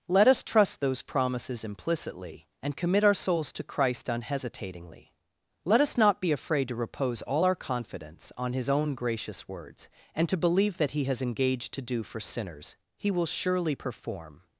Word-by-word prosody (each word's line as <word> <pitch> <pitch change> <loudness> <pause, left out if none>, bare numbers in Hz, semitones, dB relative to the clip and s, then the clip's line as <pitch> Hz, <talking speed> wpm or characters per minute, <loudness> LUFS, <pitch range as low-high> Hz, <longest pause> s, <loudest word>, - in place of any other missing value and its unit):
Let 195 +5 +7
us 260 -1 +7
trust 210 -7 +3
those 130 -2 0
promises 125 -3 -2
implicitly, 95 - -5
and 145 0 -3
commit 180 +6 +2
our 205 -1 +8
souls 170 -5 -1
to - - -6
Christ 130 -3 -1
unhesitatingly. 115 - -6 0.5
Let 220 - +5
us 290 - +1
not 210 -4 +5
be 180 -3 +1
afraid 145 -2 0
to 125 - -4
repose 120 0 -3
all 150 +6 +1
our 185 0 +4
confidence 95 - -7
on 125 0 -3
His 130 +1 -3
own 145 +1 +2
gracious 120 -3 -4
words, - - -12 0.3
and 165 +1 +1
to 190 - +2
believe 180 +3 +3
that 150 -4 +1
He 145 -2 -1
has 135 -1 -1
engaged 130 0 0
to 135 - -3
do 120 -3 -3
for 110 - -9
sinners, 90 -7 -6 0.2
He 205 - 0
will 175 -3 +1
surely 180 -2 0
perform. 85 - -8
135 Hz, 175 wpm, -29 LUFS, 120-170 Hz, 0.5 s, our